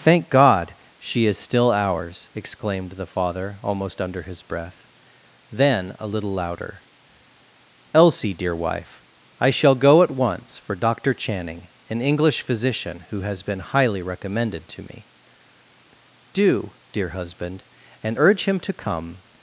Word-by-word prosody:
"Thank 165 +1 +5
God! 130 - +6 0.2
she 115 -2 0
is 105 - +1
still 120 -1 +3
ours!" 95 -5 -2
exclaimed 95 -3 -5
the 95 0 -8
father, 95 +4 -4
almost 95 -2 -4
under 90 -1 -6
his 90 0 -11
breath; 85 +1 -10 0.6
then, 120 -9 +2
a 110 - -7
little 105 -1 -4
louder, 85 -2 -6 1.1
"Elsie, 155 - +6
dear 90 0 -3
wife, 80 -6 -6 0.4
I 130 - +4
shall 135 0 +6
go 140 +6 +8
at 180 - +5
once 130 - -2
for 100 - -7
Doctor 115 +7 0
Channing, 85 -8 -6 0.2
an 115 +1 -4
English 150 +3 +3
physician 110 -9 -2
who 105 -3 -5
has 100 -1 -5
been 100 -1 -5
highly 110 0 +1
recommended 100 +5 -5
to - - -10
me." - - -17 1.3
"Do, - - +2 0.2
dear 95 -4 -3
husband, 90 +1 -9 0.4
and 110 +1 -4
urge 190 +7 +5
him 195 -2 0
to 195 - -4
come 85 - -7
100 Hz, 140 wpm, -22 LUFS, 90-125 Hz, 1.3 s, go